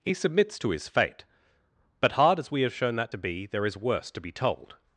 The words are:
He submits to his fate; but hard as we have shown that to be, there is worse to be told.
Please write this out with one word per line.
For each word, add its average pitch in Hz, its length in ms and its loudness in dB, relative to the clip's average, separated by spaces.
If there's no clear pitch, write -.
He 185 120 -2
submits 185 420 0
to 107 140 -2
his 78 160 -6
fate; - 380 0
but 127 140 4
hard 165 260 4
as 147 100 -12
we 139 140 0
have 123 100 0
shown 120 220 -2
that 113 180 -4
to 107 80 -10
be, 92 300 -6
there 104 180 -2
is 101 100 -2
worse 110 360 -4
to - 100 -10
be 85 100 -12
told. 90 440 -4